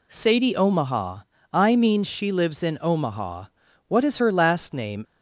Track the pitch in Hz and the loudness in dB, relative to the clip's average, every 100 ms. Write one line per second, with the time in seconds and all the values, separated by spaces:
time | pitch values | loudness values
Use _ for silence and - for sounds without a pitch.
0 | _ - 226 240 254 - 196 180 135 120 | _ -2 2 2 2 2 2 2 0 -4
1 | 92 98 - _ _ 165 208 240 226 208 | -4 -10 -18 _ _ 2 4 4 4 2
2 | 196 - 202 185 170 147 170 151 165 160 | -2 -4 -4 0 -2 -2 -4 -2 -2 0
3 | 131 104 92 87 98 _ _ _ _ 220 | -2 -6 -8 -10 -16 _ _ _ _ 0
4 | 294 - 233 185 165 170 - 139 107 104 | 0 0 0 4 2 2 -4 -8 -6 -6
5 | 110 _ | -10 _